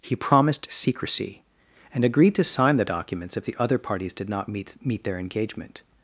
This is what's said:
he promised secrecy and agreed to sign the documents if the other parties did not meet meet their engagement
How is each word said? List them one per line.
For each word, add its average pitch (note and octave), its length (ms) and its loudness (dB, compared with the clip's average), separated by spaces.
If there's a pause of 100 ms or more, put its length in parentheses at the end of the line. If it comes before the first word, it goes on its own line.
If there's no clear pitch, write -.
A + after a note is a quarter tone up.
he - 120 -2
promised C#3+ 560 2
secrecy - 720 -4 (500)
and B2+ 100 0
agreed C#3+ 300 6
to G3 100 0
sign C3+ 340 4
the G#2 80 2
documents F2 520 -6
if G2+ 80 -6
the - 160 -6
other A#2+ 180 2
parties F#2+ 360 -4
did G2+ 160 -8
not G2 180 -4
meet G2+ 340 -8
meet A2+ 220 -4
their F#2 160 -4
engagement F#2 640 -6 (220)